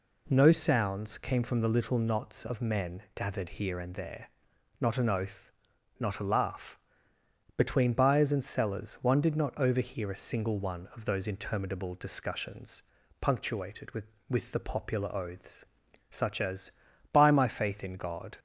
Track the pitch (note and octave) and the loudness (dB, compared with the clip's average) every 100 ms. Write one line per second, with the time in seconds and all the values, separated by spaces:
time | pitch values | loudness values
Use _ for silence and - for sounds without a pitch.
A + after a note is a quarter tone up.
0 | _ _ - C3 C#3+ E3+ - B2+ G2+ G2+ | _ _ 2 8 8 8 4 4 2 -2
1 | G#2+ - - B2 A#2 A#2+ A2 A#2 - A#2+ | -6 -8 -2 -2 0 2 4 2 2 0
2 | A2+ A2 - - - A#2 A#2 G#2+ F2 F2+ | 2 0 -2 -10 -8 -4 0 0 -2 -8
3 | - - G2+ F#2+ F2 - G2 F2+ F2 F2+ | -12 -6 -4 -4 -6 -4 -4 -4 -6 -8
4 | F2+ - - _ _ _ _ _ A#2+ A#2+ | -10 -12 -16 _ _ _ _ _ -2 2
5 | A#2 F#2+ G2 - - _ _ _ _ _ | 2 0 -2 -8 -20 _ _ _ _ _
6 | A2+ - G2+ A2 G2+ - - - _ _ | -6 -4 0 0 0 -6 -18 -20 _ _
7 | _ _ _ _ _ - B2 C#3+ B2 A#2 | _ _ _ _ _ -2 2 4 2 4
8 | C3+ C#3+ C#3+ C#3+ - - A2 G2 G#2 - | 4 6 4 2 0 -2 0 -2 -8 -2
9 | B2 C#3 D#3+ D3+ C#3+ - C3 B2+ - - | 2 4 4 0 -2 2 2 2 -2 -4
10 | G2+ F#2+ - A#2 A2 G#2 F#2+ F2 F2+ - | -4 -4 -4 -2 0 0 -2 -6 -10 -8
11 | G#2+ G2 G2 F#2+ - G#2 F#2+ F#2 F#2 F2+ | -2 -2 -2 -6 -4 -4 -2 -4 -6 -6
12 | G2 - - - - A2 - - _ _ | -6 -4 -4 -6 -8 -10 -14 -16 _ _
13 | _ _ - B2+ - G#2+ F#2 - A2 A#2 | _ _ 0 0 -2 -4 -6 -10 -10 -10
14 | G#2 _ _ B2 - A#2+ - A2 - G#2+ | -10 _ _ -2 -2 -6 -4 -6 -2 -4
15 | G2 G2 F2 F#2 - - - _ _ _ | -2 -4 -6 -10 -14 -16 -18 _ _ _
16 | _ - A2 - G2 F#2+ - _ _ _ | _ -4 -4 -2 -4 -4 -8 _ _ _
17 | _ D3+ D3 D3 B2+ - G#2+ G2 F#2 F#2 | _ 6 8 8 4 0 -2 -2 -10 -8
18 | F2 E2+ G2+ - | -8 -8 -10 -14